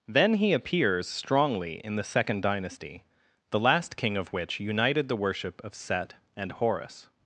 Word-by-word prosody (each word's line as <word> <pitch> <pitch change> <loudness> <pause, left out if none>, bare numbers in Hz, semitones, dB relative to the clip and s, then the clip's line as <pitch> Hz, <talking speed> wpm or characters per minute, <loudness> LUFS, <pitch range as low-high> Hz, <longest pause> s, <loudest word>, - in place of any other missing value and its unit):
Then 200 - +6
he 210 -1 +3
appears 100 - +2
strongly 115 - 0
in 105 -1 -6
the 105 - -2
second 115 -1 0
dynasty, 100 -2 -4 0.5
the 105 - +2
last 130 +9 +4
king 115 -5 -1
of 95 -4 -5
which - - -3
united 115 +8 +1
the 125 - -1
worship 100 -3 -3
of - - -12
Set - - -4 0.2
and - - -6
Horus. - - -3
110 Hz, 165 wpm, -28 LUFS, 100-135 Hz, 0.5 s, Then